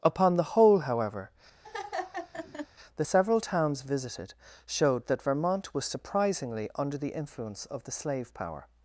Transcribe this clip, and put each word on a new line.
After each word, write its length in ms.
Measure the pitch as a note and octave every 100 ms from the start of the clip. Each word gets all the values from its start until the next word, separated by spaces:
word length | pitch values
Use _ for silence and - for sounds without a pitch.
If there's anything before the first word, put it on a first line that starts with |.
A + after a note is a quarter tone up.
Upon 320 | E3 - F#3
the 80 | F3
whole, 360 | D#3 A3+ A3 G3
however, 520 | C3+ A#2 G#2+ G2+ F#2+ _ - _ - G#4 G4+ F#4 F4+ F#4 E4+ E4 - D4+ D4 - - -
the 80 |
several 380 | D3+ F#3+ F#3+ A3+
towns 420 | - F3 D#3 C#3
visited 520 | C3 C#3 B2+ - F#2+ - - - -
showed 420 | - D3 B2 -
that 140 | B2+
Vermont 520 | C#3+ C#3+ E3+ F#3+ -
was 120 | C#3+ -
surprisingly 840 | C3 - G3+ G3+ F#3+ B2+ A2+ G#2+ -
under 220 | C#3+ C#3
the 160 | C#3+
influence 520 | - D3 - A2 G2 -
of 180 | B2+
the 80 | -
slave 400 | - D3+ C3+ A#2+
power. 360 | - F2 D2+ - _